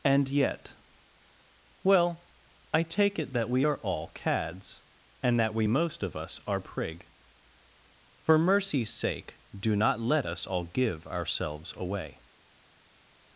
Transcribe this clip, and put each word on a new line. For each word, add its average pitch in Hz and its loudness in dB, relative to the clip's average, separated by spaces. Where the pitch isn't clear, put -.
And 139 4
yet! 135 0
Well, 175 4
I 160 2
take 202 0
it 123 -4
that 117 0
we 127 2
are 147 2
all 85 -2
cads, 95 -4
and 120 4
that 110 2
we 110 2
most 139 0
of 80 -4
us 80 -6
are 98 0
prig; 90 -6
for 160 4
mercy's 165 2
sake - -4
do 104 2
not 113 2
let 123 0
us 85 -4
all 90 -2
give 87 -2
ourselves 80 -4
away. 90 -6